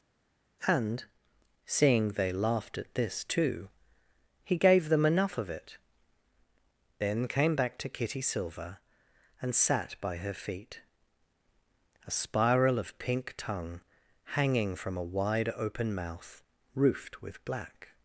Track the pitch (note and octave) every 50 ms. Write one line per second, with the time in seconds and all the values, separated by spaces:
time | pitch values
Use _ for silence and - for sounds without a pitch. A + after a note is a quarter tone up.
0 | _ _ _ _ _ _ _ _ _ _ _ _ - - E3+ C3+ A2+ G#2+ A2+ -
1 | - - _ _ _ _ _ _ _ _ _ _ _ - - - D3+ C#3 B2 A2+
2 | A2 G#2 G2+ - F#2+ F#2 F#2 F#2+ G#2 A2 A#2 A2 - - - - - - _ -
3 | A#2+ F#2+ - - - - - E3 E3 C3 F#2 F2 G2 - _ _ _ _ _ _
4 | _ _ _ _ _ _ _ _ _ - F#3 E3 - F#3 F#3 F#3 D#3+ D3+ D#3+ D3+
5 | D3+ D#3 E3 F3+ G3 F#3+ - - G#2 F#2 D#2+ D#2+ - - - - _ _ _ _
6 | _ _ _ _ _ _ _ _ _ _ _ _ _ _ _ _ _ _ _ _
7 | G#2 G2+ G#2 A2+ B2 A#2+ - C3+ D3 E3 D#3+ C#3 B2+ A#2+ - - - C3+ - -
8 | A#2+ A2 - C3+ B2+ - - A2+ F#2 E2 D#2+ F2+ E2+ F2 F#2+ - _ _ _ _
9 | _ _ _ _ _ _ _ _ - B2+ B2 - - - C#3+ A2+ F2+ - - -
10 | - F#2 F2 E2+ F#2 G2+ F#2+ - - - F#2 F#2 G#2+ _ - - - _ _ _
11 | _ _ _ _ _ _ _ _ _ _ _ _ _ _ _ _ _ _ _ _
12 | - - - - - - - G#2+ A2+ A#2+ B2+ B2+ C3 C3 B2+ A#2 F#2 - - _
13 | - - B2 B2+ B2+ - - - - - G#2 F#2 E2 E2 F2 F2 _ _ _ _
14 | _ _ _ _ _ - - C#3+ C#3 C3+ C3 A#2+ G#2 G2 F2+ - - G2 F#2 F2+
15 | F2 F2 F2+ F#2+ G2 G#2 A2 A2+ A2+ A2+ - - A#2 G#2+ - - A#2 A2 G2+ F#2
16 | F2 E2+ E2 E2 - - - - _ _ _ _ _ _ _ C3 C#3 C3+ - -
17 | - - - - - F#2 - - _ - C3 A#2+ E2 - _ _ - - _ _